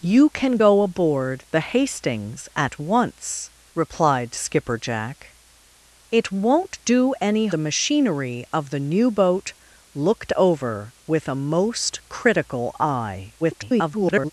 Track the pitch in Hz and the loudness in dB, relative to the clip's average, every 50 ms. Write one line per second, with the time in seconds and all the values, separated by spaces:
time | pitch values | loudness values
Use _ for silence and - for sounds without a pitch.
0 | - 175 208 254 294 302 - - 262 262 247 214 220 208 202 202 208 196 175 - | 0 4 6 6 6 6 4 0 0 0 2 6 6 6 6 6 4 0 0 0
1 | 175 160 147 135 131 131 131 131 - _ - 165 - - - 247 277 262 - - | 2 2 2 0 -2 -4 -6 -8 -8 _ -2 -2 -2 0 0 0 0 0 -4 -6
2 | - 151 120 107 104 107 120 - - - _ 156 147 127 - - 147 160 208 247 | -4 -4 -4 -4 -6 -10 -12 -14 -16 -8 _ -4 -4 -4 -4 -8 -4 0 2 2
3 | 240 - - - - - - - - - _ _ _ _ _ 165 160 - - - | 2 0 -4 -10 -12 -10 -10 -10 -12 -16 _ _ _ _ _ -4 -4 -4 -2 2
4 | 165 147 139 127 120 120 - - - - - 156 - - 120 110 - - 117 110 | 2 2 2 2 -2 -6 -8 -10 -10 -2 -2 -2 0 0 -6 -4 -4 -4 -4 -4
5 | 110 117 143 _ - - _ _ _ _ _ _ _ _ _ _ _ _ _ _ | -4 -8 -10 _ -20 -20 _ _ _ _ _ _ _ _ _ _ _ _ _ _
6 | _ _ 226 226 220 - 196 196 196 226 269 330 381 - - - _ 226 240 254 | _ _ 0 0 0 0 -4 0 2 2 2 2 0 -2 -12 -8 _ 2 2 4
7 | 254 262 269 - 190 208 214 220 220 208 180 156 151 151 147 - - - 294 294 | 4 2 0 0 -2 0 0 0 0 0 -2 -2 -2 -2 -2 -4 -2 0 2 2
8 | 277 220 156 139 135 123 120 120 123 - - 160 147 135 147 139 139 143 165 202 | 2 2 0 -2 -4 -6 -6 -8 -8 -4 -4 -4 -4 -4 -6 -4 -2 0 2 2
9 | 240 254 208 214 190 180 180 196 - - - _ - - - - _ _ _ 139 | 2 2 4 4 2 2 2 0 -4 -10 -16 _ -20 -20 -20 -20 _ _ _ -2
10 | 147 185 226 _ - - 190 143 185 185 170 139 135 120 110 101 104 113 _ _ | 0 0 0 _ -2 -4 2 4 4 4 4 0 -2 -6 -6 -6 -8 -12 _ _
11 | _ - 160 156 - - 131 135 139 147 156 170 196 226 240 - - - - - | _ -2 -2 -2 0 -2 -6 -4 -4 -2 0 0 0 0 -2 -4 -6 -6 -8 -10
12 | _ _ - - - 240 202 170 143 - - 123 120 - - - - 151 139 123 | _ _ -16 0 2 2 2 2 -2 -2 -6 -4 -4 -6 -2 -2 0 0 0 -2
13 | 113 107 95 95 95 107 - _ 160 160 - _ - - 254 220 165 156 147 220 | -4 -6 -8 -10 -12 -16 -6 _ -2 -2 -2 _ -4 -2 0 0 0 0 0 -2
14 | 190 170 180 202 - - | 0 0 0 0 0 0